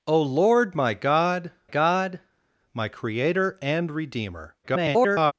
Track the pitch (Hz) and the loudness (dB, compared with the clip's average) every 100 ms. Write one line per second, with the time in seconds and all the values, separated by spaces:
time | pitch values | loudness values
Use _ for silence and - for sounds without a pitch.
0 | - 160 147 131 208 240 226 160 123 107 | 2 2 2 2 4 4 2 0 -2 0
1 | 139 156 175 180 170 _ _ 147 165 180 | 0 2 2 -2 -6 _ _ 0 2 2
2 | 190 180 _ _ _ _ _ 120 107 - | -2 -8 _ _ _ _ _ -6 -6 -6
3 | 117 113 143 180 190 190 139 160 175 151 | -6 -2 0 0 -2 -4 -4 -2 -2 -6
4 | 151 120 104 87 78 _ - 135 160 143 | -6 -6 -8 -10 -16 _ -4 -2 2 2
5 | 208 202 151 | 2 4 2